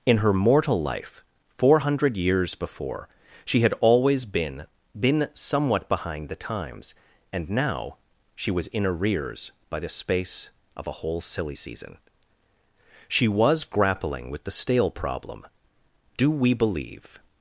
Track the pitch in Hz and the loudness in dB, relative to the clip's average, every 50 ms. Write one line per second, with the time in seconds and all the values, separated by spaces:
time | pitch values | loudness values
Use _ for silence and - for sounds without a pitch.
0 | _ 131 117 107 107 107 98 95 98 113 135 151 151 156 120 90 76 67 58 50 | _ 4 4 4 4 4 4 4 4 6 4 4 4 2 0 0 0 -2 -4 -6
1 | - - - - _ _ _ _ _ _ _ - 123 131 156 156 - 143 147 135 | -8 -14 -20 -20 _ _ _ _ _ _ _ 2 6 6 6 6 4 0 0 2
2 | 147 139 110 95 87 90 95 95 90 85 - _ 82 - - - 71 65 60 - | 0 0 0 2 2 2 2 2 2 0 -4 _ -8 -10 -8 -8 -8 -6 -6 -8
3 | - _ _ _ _ _ - - - - - 123 117 107 - - - 113 120 123 | -12 _ _ _ _ _ -20 -18 -6 0 2 4 4 2 2 4 6 6 6 6
4 | 127 139 139 131 127 104 - 90 80 73 67 67 73 _ _ _ _ _ _ 104 | 6 2 0 0 -2 -4 -2 -2 -2 -2 -6 -10 -14 _ _ _ _ _ _ 0
5 | 101 127 147 156 143 - _ - - - - 143 147 135 107 92 - _ 95 87 | 2 2 2 2 0 -2 _ -4 -2 0 0 0 2 2 0 0 0 _ -4 -2
6 | - 85 78 76 76 69 95 - - - 113 101 82 65 58 52 - - - _ | -2 -8 -8 -8 -8 -8 -10 -10 -8 -8 -6 -6 -6 -8 -10 -12 -12 -12 -14 _
7 | _ _ _ _ _ _ - 92 82 78 101 123 147 135 85 62 57 62 - _ | _ _ _ _ _ _ -6 -6 -4 -2 -2 -2 -2 -2 -4 -4 -6 -8 -12 _
8 | _ _ _ _ _ _ _ - - 110 92 87 80 - - 107 101 95 90 80 | _ _ _ _ _ _ _ -6 -4 -2 0 0 -2 -2 -2 -2 0 0 0 0
9 | 95 110 101 80 69 62 55 - - - _ _ _ _ - 78 85 80 - - | 0 0 0 0 -2 -6 -8 -8 -10 -10 _ _ _ _ -8 -6 -6 -6 -6 -6
10 | - - 92 92 90 - - - - - _ _ _ _ _ - - - 69 - | -2 -2 -2 0 0 -2 -4 -6 -6 -10 _ _ _ _ _ -10 -10 -10 -8 -6
11 | - 80 82 85 - - - - 85 76 71 - - - 57 - - 50 50 - | -4 -4 -4 -4 -4 -4 -4 -4 -4 -6 -6 -6 -8 -8 -8 -10 -12 -12 -14 -20
12 | _ _ _ _ _ _ _ _ _ _ _ _ _ _ _ _ _ _ - - | _ _ _ _ _ _ _ _ _ _ _ _ _ _ _ _ _ _ -20 -20
13 | - _ - - 131 110 101 104 110 131 156 156 - _ - 101 101 95 95 - | -10 _ 0 2 2 2 4 4 4 4 4 0 -2 _ 0 2 2 2 2 -2
14 | - 78 69 64 60 64 71 73 _ - - - - - 127 123 104 85 - - | -4 -6 -6 -6 -8 -10 -10 -8 _ -4 -4 -2 0 0 2 2 2 0 -2 -4
15 | - 69 64 64 - - 58 53 - - _ _ _ _ _ _ _ _ _ _ | -6 -6 -6 -6 -8 -12 -14 -14 -16 -20 _ _ _ _ _ _ _ _ _ _
16 | _ _ _ - 127 147 156 147 127 123 123 113 117 110 92 76 62 58 57 - | _ _ _ 0 0 0 2 2 2 2 4 2 2 0 0 -2 -6 -8 -14 -18
17 | - - - - _ _ _ _ | -20 -20 -20 -20 _ _ _ _